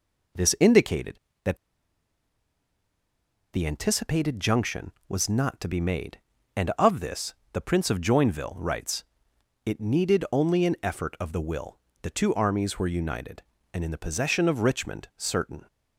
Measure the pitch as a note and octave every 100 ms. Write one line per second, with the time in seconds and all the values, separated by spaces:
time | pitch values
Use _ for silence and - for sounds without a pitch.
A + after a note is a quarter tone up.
0 | _ _ _ - F2 - F#3+ A3+ - D#2
1 | A#1+ - _ _ G2 - _ _ _ _
2 | _ _ _ _ _ _ _ _ _ _
3 | _ _ _ _ _ - D#3 D3+ - G#3+
4 | - D#3+ D3+ A2+ - A#2 G#2+ - - _
5 | _ F#2+ G2 A2 C#3 - F2+ F2 F2 E2
6 | - - _ _ _ - F2 - G#3 D3+
7 | F2 - - - _ - - F3+ - F#2+
8 | E2+ C3 C3+ D2+ B1+ - E2+ A#1 - -
9 | _ _ _ _ _ _ - G#2+ G#2+ D3
10 | F#3 G3 F3 C3+ D#3+ F3 F3 - F#2+ -
11 | D#2+ - F2 E2+ D#2+ D2+ - _ _ _
12 | E2 - G3+ - G#2 G2+ G2+ - F#2 F2
13 | E2 A#1+ - - _ _ _ F2+ E2 D#2
14 | E2+ D#2 C#3+ - E3+ C3+ A#2 - - G#1
15 | - _ - F#2 - D2+ - _ _